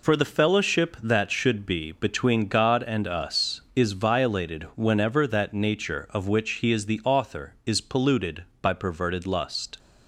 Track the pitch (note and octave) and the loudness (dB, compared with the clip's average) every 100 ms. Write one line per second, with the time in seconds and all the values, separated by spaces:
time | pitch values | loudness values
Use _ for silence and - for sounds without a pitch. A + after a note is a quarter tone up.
0 | - D3+ C#3+ - D#3 G3 G3 - E3 - | 2 2 2 2 4 4 2 0 0 -4
1 | A2+ A2 G2 - C3 A2 G2 F2 D#2 D#2+ | 0 0 2 0 0 0 -2 -4 -4 -4
2 | G#2+ - B2+ A2+ G2+ A2+ A2+ A#2+ A#2+ A2 | -4 0 2 2 2 2 2 2 0 -4
3 | F#2+ F2 D2 - - - _ - A#2 F#2+ | -2 -4 -2 -2 -4 -6 _ 0 2 2
4 | A2 A#2+ B2+ G2+ E2 D#2+ D#2+ - A2 G#2+ | 2 2 2 0 -2 -8 -10 -2 2 4
5 | G#2+ C#3 C#3+ G#2 G2+ G#2 G#2+ G#2 - C#2+ | 2 2 0 0 -2 0 -2 -2 -4 -6
6 | C#2+ G#2+ F#2+ G#2+ A2 - A#2 A2+ G2+ A2 | -4 -6 0 0 0 -2 0 0 0 -2
7 | B2+ C#3 - E2 C#2 - - G2+ - C3 | 2 0 0 -10 -12 -8 -2 -2 0 0
8 | C3+ B2+ F#2 D#2+ F2+ _ G2 F#2 F#2+ E2 | 2 2 0 -8 -16 _ -4 -2 -4 -4
9 | F2 F2+ F2+ F2+ C#2+ - - - _ _ | -4 -4 -4 -4 -4 -10 -12 -16 _ _